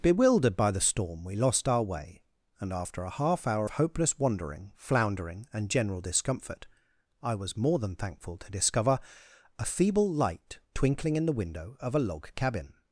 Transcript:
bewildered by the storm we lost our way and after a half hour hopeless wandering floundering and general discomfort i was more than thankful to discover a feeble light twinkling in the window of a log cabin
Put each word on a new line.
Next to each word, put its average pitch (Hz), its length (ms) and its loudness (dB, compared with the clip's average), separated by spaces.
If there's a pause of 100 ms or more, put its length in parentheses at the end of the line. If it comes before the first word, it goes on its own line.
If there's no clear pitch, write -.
bewildered 180 560 6
by 104 140 4
the 95 100 0
storm 85 420 0
we 92 120 -8
lost 117 320 2
our 120 160 4
way 90 400 -8 (360)
and 95 140 -6
after 90 300 -6
a 90 80 -6
half 160 340 0
hour 107 240 0
hopeless 160 500 0
wandering 92 560 -2
floundering 101 800 -2
and 107 160 -4
general 101 320 0
discomfort - 640 -4 (560)
i 117 120 -2
was 95 220 -6
more 147 220 2
than 101 180 -4
thankful 90 400 -8
to - 160 -16
discover 113 480 2 (580)
a 110 60 -6
feeble 202 480 2
light 110 480 -2 (140)
twinkling 143 420 2
in 160 80 2
the 156 140 0
window 85 420 -6
of 123 160 -4
a 151 40 4
log 90 360 -4
cabin 98 420 -4 (140)